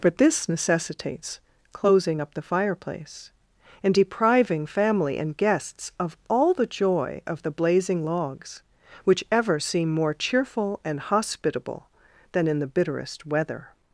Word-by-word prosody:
But 175 -2 +3
this 295 -3 +5
necessitates 165 0 -2 0.3
closing 190 -6 +3
up 145 0 -7
the 155 - -6
fireplace 180 -1 -4 0.5
and 195 -1 +4
depriving 195 -3 +4
family 200 -4 +1
and 155 0 -4
guests 205 -5 -1
of 175 -3 -4
all 285 +10 +5
the 240 -10 0
joy 190 -5 -1
of 165 -3 -6
the 160 - -3
blazing 170 +1 +1
logs 160 -5 -5 0.4
which 185 -1 +4
ever 220 -8 +3
seem 165 +3 0
more 155 -1 0
cheerful 220 - -1
and 150 -2 -4
hospitable 210 +7 -2 0.4
than 175 -3 +1
in 150 -1 +1
the 145 - -2
bitterest 155 0 -3
weather. 155 +1 -3
175 Hz, 140 wpm, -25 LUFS, 155-200 Hz, 0.5 s, this